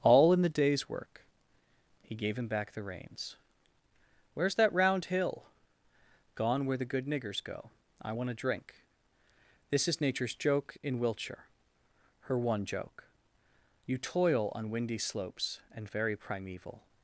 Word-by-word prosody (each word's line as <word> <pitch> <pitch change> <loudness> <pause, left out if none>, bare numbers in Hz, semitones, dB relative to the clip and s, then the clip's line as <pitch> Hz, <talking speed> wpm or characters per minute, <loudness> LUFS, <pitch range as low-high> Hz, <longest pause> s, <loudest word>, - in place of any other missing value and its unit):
"All 140 +9 +10
in 180 - +5
the 175 - +5
day's 145 -3 +3
work." - - -10 0.7
He 110 - -10
gave 105 -1 -2
him 125 -2 -4
back 105 -1 -3
the 110 - -7
reins. 95 -4 -9 1.0
"Where's 185 +3 +1
that 220 -2 +6
round 185 0 +5
hill?" 185 0 -2 0.8
"Gone 120 +5 +1
where 135 -1 0
the 130 -1 -4
good 130 -1 -1
niggers 130 -9 -3
go. - - -10 0.3
I 110 - -6
want 125 +2 -3
a - - -3
drink." 115 - -3 0.9
This 140 +3 +3
is 160 - +1
Nature's 130 -5 0
joke 140 -1 +1
in 130 -4 -2
Wiltshire 115 -2 -3 0.8
her 130 - -1
one 115 -4 +1
joke. - - -7 0.8
You 130 0 -1
toil 160 - +2
on 110 -2 -6
windy 115 -1 -2
slopes, - - -3
and 105 -2 -11
very 105 +1 -1
primeval. 95 -3 -9
125 Hz, 150 wpm, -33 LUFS, 110-145 Hz, 1.0 s, All